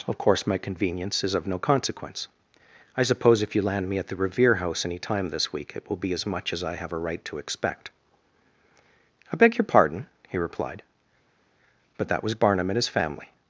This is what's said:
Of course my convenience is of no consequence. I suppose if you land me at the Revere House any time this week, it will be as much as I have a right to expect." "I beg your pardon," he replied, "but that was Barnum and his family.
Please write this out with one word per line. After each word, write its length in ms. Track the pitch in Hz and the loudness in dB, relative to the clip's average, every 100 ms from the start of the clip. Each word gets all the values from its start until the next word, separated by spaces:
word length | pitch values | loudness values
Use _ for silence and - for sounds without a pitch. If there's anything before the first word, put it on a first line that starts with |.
| - | -6
Of 100 | - | 2
course 300 | 110 92 - | 4 4 2
my 100 | 95 | -2
convenience 640 | - 90 95 87 95 - | -4 -2 -2 -2 -4 -4
is 120 | 98 | 0
of 120 | 92 92 | -2 -2
no 120 | 92 | -4
consequence. 680 | - 139 - - - - - _ _ _ _ - _ - | 2 0 0 -8 -12 -12 -14 _ _ _ _ -20 _ -2
I 60 | |
suppose 380 | 120 120 117 110 | 0 4 6 6
if 140 | 104 | 4
you 60 | 110 | 0
land 280 | 98 98 92 | 0 -2 -2
me 80 | 98 | -4
at 100 | - | -4
the 80 | |
Revere 400 | 90 95 90 123 | -4 -2 4 4
House 300 | 101 90 80 | 4 0 -4
any 140 | 87 87 | -6 -6
time 300 | - 104 92 | -4 -2 -2
this 240 | 78 - | -4 -4
week, 200 | 73 73 | -6 -8
it 80 | - - | -12 -8
will 100 | 90 | -4
be 140 | 95 | -2
as 140 | 85 | -2
much 260 | 104 90 - | -4 -6 -6
as 120 | 85 | -6
I 120 | 85 | -6
have 160 | 87 82 | -6 -6
a 60 | 82 | -4
right 260 | 82 85 | -4 -6
to 120 | - 76 | -8 -10
expect." 540 | - - 101 - - _ _ _ _ _ _ _ _ _ _ _ _ _ - | -10 -4 -4 -6 -18 _ _ _ _ _ _ _ _ _ _ _ _ _ -8
"I 40 | |
beg 240 | 165 233 226 | 4 4 4
your 60 | |
pardon," 420 | 208 113 78 85 143 _ - | 6 6 6 0 -10 _ -6
he 100 | 92 | -4
replied, 420 | 85 - 65 82 _ _ _ _ _ _ _ _ _ _ _ - | -4 -4 -8 -8 _ _ _ _ _ _ _ _ _ _ _ -6
"but 100 | 107 | -2
that 140 | 87 | -2
was 100 | 107 | -2
Barnum 380 | 110 107 95 92 | 2 4 4 2
and 60 | 107 | 0
his 120 | - | 0
family. 400 | - 80 71 - _ | -2 -2 -4 -14 _